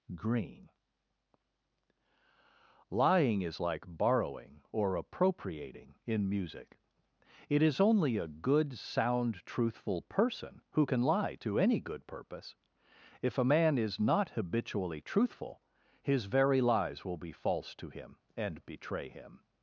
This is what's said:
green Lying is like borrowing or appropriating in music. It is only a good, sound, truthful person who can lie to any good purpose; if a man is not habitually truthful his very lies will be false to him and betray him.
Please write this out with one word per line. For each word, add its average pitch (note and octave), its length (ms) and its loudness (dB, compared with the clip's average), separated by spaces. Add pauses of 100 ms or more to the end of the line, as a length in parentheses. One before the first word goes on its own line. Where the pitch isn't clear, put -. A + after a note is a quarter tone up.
(140)
green A2 540 -2 (2250)
Lying B2+ 520 4
is E2+ 180 -4
like E2+ 280 -2
borrowing E2 760 0 (120)
or G2+ 220 0
appropriating F2 1000 -4 (100)
in G#2+ 220 0
music. F#2 500 -4 (720)
It C#3+ 140 4
is D3+ 180 4
only G3 380 4
a F2 100 -2
good, B2+ 500 0
sound, A#2+ 680 -2
truthful A2+ 560 -2
person - 600 -2 (100)
who D3+ 140 2
can B2 200 0
lie C#3+ 380 0
to G#2 180 -2
any G3+ 220 2
good D2+ 260 -10
purpose; - 480 -14 (680)
if B2+ 160 -2
a B2+ 80 2
man D#3 320 4
is A2 220 -2
not D3 320 2
habitually F#2 720 -2
truthful - 580 -2 (400)
his C3+ 240 0
very C3+ 360 2
lies G2+ 440 0
will F2+ 140 -4
be E2 140 -10
false F2 420 -4
to D#2 160 -12
him C#2 260 -14 (180)
and F#2+ 300 -6
betray D#2+ 440 -8
him. C2+ 340 -18 (200)